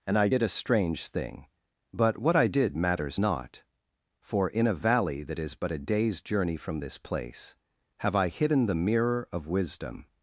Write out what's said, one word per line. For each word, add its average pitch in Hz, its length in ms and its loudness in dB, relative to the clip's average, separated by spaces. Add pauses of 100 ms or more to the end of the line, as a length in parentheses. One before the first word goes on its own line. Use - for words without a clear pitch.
'And 98 100 2
I 104 120 4
did 110 160 4
a 110 60 2
strange 92 600 0
thing, 69 380 -8 (460)
but 113 260 0
what 151 180 0
I 135 100 6
did 104 300 2
matters 85 420 0
not, 87 460 -2 (600)
for 98 280 0
in 113 180 2
a 104 60 2
valley 82 500 0
that 78 160 -6
is 78 160 -4
but 85 160 -4
a 80 60 -2
day's 104 420 0
journey 87 380 0
from 78 220 -4
this 71 200 -8
place - 580 -8 (420)
have 101 180 0
I 92 120 4
hidden 143 380 2
the 98 80 2
Mirror 117 580 0
of 78 160 -6
Wisdom. 78 580 -4 (160)